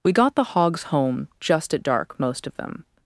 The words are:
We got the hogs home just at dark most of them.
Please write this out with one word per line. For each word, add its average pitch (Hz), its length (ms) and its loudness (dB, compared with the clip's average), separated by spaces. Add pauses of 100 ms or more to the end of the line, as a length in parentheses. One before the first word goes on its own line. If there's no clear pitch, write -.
We 185 80 4
got 240 220 4
the - 240 0
hogs 170 260 2
home 135 440 0 (120)
just 160 360 0
at - 80 -6
dark - 360 -2
most 127 280 -4
of - 100 -12
them. - 280 -12 (200)